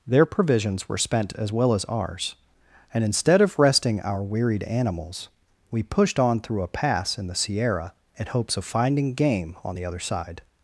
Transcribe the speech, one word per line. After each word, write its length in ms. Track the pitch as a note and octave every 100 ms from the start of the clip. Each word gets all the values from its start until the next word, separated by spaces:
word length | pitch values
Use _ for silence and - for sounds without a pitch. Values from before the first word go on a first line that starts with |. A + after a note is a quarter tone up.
| -
Their 180 | B2+
provisions 640 | D#3+ - F3 A#2 G2+ F#2+ -
were 80 | A2+
spent 360 | - A#2+ G2
as 160 | - G#2
well 220 | A2 B2
as 120 | G#2
ours, 500 | - A2+ F2 F2 - - _ _ _ - _
and 120 | A#2
instead 360 | G#2+ G2+ - F#3+
of 200 | G3+ -
resting 420 | C#3+ C3+ B2 G#2+
our 220 | G2+ G2
wearied 400 | G2+ A2 A#2+ G#2
animals, 680 | - A#2 A#2+ E2+ D#2+ F#2 - _ _ _ _
we 140 | A#2
pushed 360 | G#2+ - G3+ -
on 200 | B2 A2+
through 240 | - G#2+
a 40 | F2+
pass 520 | - D3 G2 G2+ -
in 80 | F#2
the 80 |
sierra 580 | F2+ - G2+ A#2+ F#2 E2+ _ _ -
in 80 |
hopes 320 | A2 B2+ A2+ -
of 80 |
finding 480 | - A2+ B2 C#3+ C#3
game 420 | B2+ D3 G#2 E2 E2+
on 120 | -
the 100 | F#2
other 160 | F2+ F2
side. 420 | - F#2+ E2+ E2+ _ _